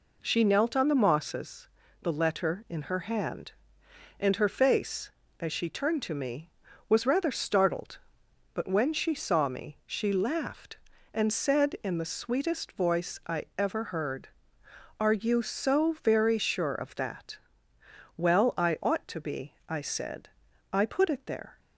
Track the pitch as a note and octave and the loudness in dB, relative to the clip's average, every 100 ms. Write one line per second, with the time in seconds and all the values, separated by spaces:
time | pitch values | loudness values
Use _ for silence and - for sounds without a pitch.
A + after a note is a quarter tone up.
0 | _ _ - A3+ G#3+ G3+ A#3 C4+ C#4+ C#4+ | _ _ -2 2 4 4 4 2 2 4
1 | G3+ D3+ - B2 B2 - - _ _ _ | 4 4 0 -8 -10 -16 -20 _ _ _
2 | F3 D3 D#3+ - E3 F#3+ - E3 C#3+ F3+ | -4 0 0 0 -4 -4 -6 -8 -4 -6
3 | G3+ A3+ D3+ - - - _ _ _ - | -2 -4 -4 -6 -14 -20 _ _ _ -20
4 | - - G3+ G3 G#3 - C4+ F3+ - - | -20 -2 0 2 0 2 4 4 0 -10
5 | - _ _ _ E3 - E3+ - C#4+ E4 | -12 _ _ _ -6 -4 -6 -4 -2 -2
6 | - D3 C3 B2 E3 _ - - _ A3 | -4 -6 -4 -8 -12 _ -20 -20 _ 2
7 | B3 F4 E4 - - G3+ F#3+ D3 - - | 4 2 0 -4 0 4 4 0 -10 -20
8 | - _ _ _ _ - - F#3+ C4+ D#4 | -20 _ _ _ _ -6 0 2 2 0
9 | - D4+ - E3 C#3 C3 - - _ - | -4 -4 0 2 2 -2 -10 -16 _ -4
10 | G#3 G3 A3 E4 B3+ - - - - - | 0 0 0 -2 -4 -10 -18 -20 -20 -20
11 | - - A3 - - G3+ F#3+ - G3 E3+ | -8 -2 0 0 2 2 2 0 -4 -2
12 | E3 - - B3+ D4+ E4+ - - F3 E3+ | -4 -8 -4 -2 -2 -4 -8 -2 0 0
13 | F3 - - E3 - - G3+ A3 A3 E3+ | -4 -12 -6 -6 -6 -4 -2 -2 -6 -4
14 | D3 C3+ - _ _ _ - - - - | -4 -6 -10 _ _ _ -20 -20 -20 0
15 | G#3+ G#3+ A3+ A#3+ - - C4+ C#4+ D#4+ D#4 | 2 2 2 2 0 -2 2 4 2 2
16 | - A3 A3 A3+ - - D#3 - C3 - | 4 4 4 2 0 -2 -2 -2 -6 -4
17 | B2+ - - - _ _ _ _ - - | -6 -6 -16 -20 _ _ _ _ -20 -20
18 | - - E3+ F3+ A#3+ - F3 E3 A3+ D4 | -20 -2 4 4 4 2 0 0 0 -2
19 | - D#3+ D3+ C#3 C#3 _ - D#3 - - | -4 -8 -6 -6 -8 _ -8 -8 -6 -6
20 | - - - _ _ _ _ G3 G#3+ - | -6 -8 -14 _ _ _ _ 0 0 2
21 | F#4 C#4 - C3+ - - _ | 2 2 -4 -8 -10 -20 _